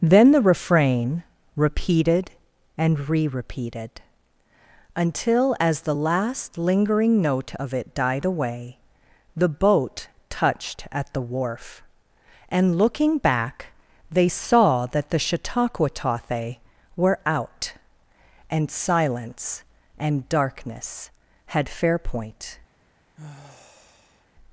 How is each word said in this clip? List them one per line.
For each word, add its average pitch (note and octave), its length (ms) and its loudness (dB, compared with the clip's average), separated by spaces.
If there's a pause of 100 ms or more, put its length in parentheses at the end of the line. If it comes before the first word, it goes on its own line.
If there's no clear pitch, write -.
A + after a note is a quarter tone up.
Then G3+ 300 8
the D4 100 6
refrain, D3+ 800 2 (320)
repeated E3 760 2 (440)
and D3+ 320 0
re D#3 200 0
repeated, A#2+ 720 -8 (960)
until, A#3 640 0
as E3 220 0
the D3+ 120 -2
last E3+ 680 -2
lingering G#3 640 2
note C#3 360 -2
of C3 180 -6
it - 200 -6
died C3+ 300 -2
away, B2 540 -6 (580)
the E3+ 140 2
boat E3 580 0 (220)
touched - 600 -4
at - 220 -6
the C#3+ 80 -4
wharf, A#2+ 640 -8 (640)
and F3+ 300 2
looking D4+ 400 2
back, B2+ 540 -2 (380)
they F3+ 180 4
saw F3 600 2
that D3 220 -2
the E3 100 0
Chautauqua F3 680 -2
tothe A#2+ 680 -6 (380)
were F#3 300 2
out, - 480 -4 (760)
and D#3 180 0
silence B2+ 960 -4 (340)
and D3 320 -4
darkness B2+ 800 -6 (380)
had D3 200 -2
Fairpoint. - 920 -4 (2000)